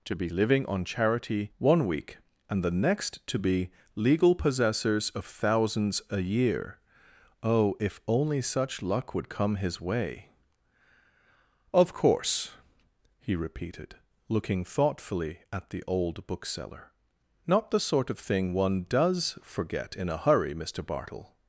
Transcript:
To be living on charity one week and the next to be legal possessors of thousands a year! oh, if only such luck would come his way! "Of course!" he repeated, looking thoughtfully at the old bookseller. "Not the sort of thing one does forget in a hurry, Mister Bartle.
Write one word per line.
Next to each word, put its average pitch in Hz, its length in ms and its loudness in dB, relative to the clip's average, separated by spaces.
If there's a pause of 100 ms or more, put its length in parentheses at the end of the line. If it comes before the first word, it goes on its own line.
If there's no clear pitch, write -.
To 101 100 -4
be 87 140 -4
living 110 360 2
on 95 180 -2
charity 110 760 -2
one 147 260 4
week 82 320 -4 (320)
and 95 140 0
the 87 80 2
next 120 560 0
to 123 120 -2
be 92 320 0 (240)
legal 160 400 4
possessors 113 760 0
of - 140 -8
thousands 107 840 0
a 101 120 -2
year! 95 580 0 (640)
oh, 110 360 4
if 101 280 -2
only 143 320 2
such 131 440 -2
luck 101 320 -2
would 87 120 -2
come 104 280 0
his 95 260 -4
way! 90 480 -4 (1400)
"Of 180 180 6
course!" - 600 2 (680)
he 101 160 -2
repeated, 82 600 -8 (340)
looking 104 340 -2
thoughtfully 92 760 -2 (100)
at 95 200 -8
the 90 180 -8
old 90 380 -2
bookseller. - 680 -10 (540)
"Not 202 240 2
the 214 100 2
sort 135 300 0
of 107 80 -4
thing 95 340 0
one 95 320 2
does 165 560 0
forget - 560 -6
in 90 140 -4
a 80 80 -4
hurry, 92 360 2
Mister 80 280 -8
Bartle. 71 520 -10 (160)